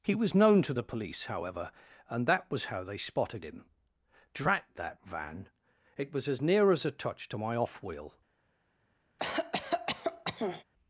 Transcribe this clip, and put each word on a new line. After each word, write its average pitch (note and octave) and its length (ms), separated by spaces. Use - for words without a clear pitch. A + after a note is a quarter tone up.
He G3+ 120
was G#3 200
known G#3 280
to D3 100
the B2 120
police - 420
however, F2 460
and A#2+ 180
that F3+ 220
was C3 160
how F#2+ 180
they G2+ 140
spotted - 460
him. - 220
Drat E3 420
that E2+ 300
van! E2+ 440
It C#3 160
was C#3 160
as B2+ 120
near G3 300
as E3 140
a D3 60
touch - 380
to - 80
my A2 200
off - 260
wheel. D2+ 320